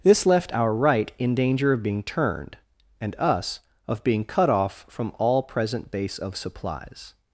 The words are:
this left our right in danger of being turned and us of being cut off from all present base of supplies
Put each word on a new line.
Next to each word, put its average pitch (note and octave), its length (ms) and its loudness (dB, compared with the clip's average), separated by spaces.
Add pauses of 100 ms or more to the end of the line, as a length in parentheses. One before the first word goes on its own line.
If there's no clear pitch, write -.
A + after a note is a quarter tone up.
this G3+ 220 6
left F3+ 280 2
our A2+ 200 2
right A#2 460 2
in B2 160 2
danger C3 380 2
of A2+ 100 -2
being G#2 200 -2
turned F2 540 -2 (420)
and G#2 200 -6
us C#3 400 -2 (280)
of A2+ 160 -4
being G#2+ 220 0
cut F#3 240 2
off G2 400 0
from A2+ 300 -6
all B2+ 240 2
present A2+ 480 -4
base G2 280 -6
of G2 180 -8
supplies - 800 -12 (200)